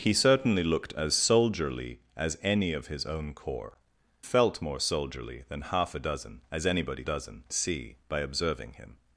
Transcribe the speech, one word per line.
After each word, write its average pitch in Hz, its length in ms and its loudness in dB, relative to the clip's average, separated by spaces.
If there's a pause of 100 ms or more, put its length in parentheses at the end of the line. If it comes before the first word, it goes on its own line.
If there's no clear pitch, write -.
He 107 120 4
certainly 123 500 4
looked 82 300 0
as 78 200 0
soldierly 78 840 2 (180)
as 80 240 -2
any 98 320 2
of 71 140 -6
his 71 180 -6
own 76 300 -6
corps, 62 420 -8 (440)
felt 120 400 2
more 71 180 -4
soldierly 64 720 -4
than 71 140 -8
half 90 340 0
a - 20 -4
dozen, 71 500 -6
as 80 160 -4
anybody 69 380 0
dozen 71 500 -6
see 65 460 -4 (100)
by 76 100 -2
observing 71 540 -2
him. 52 240 -18 (200)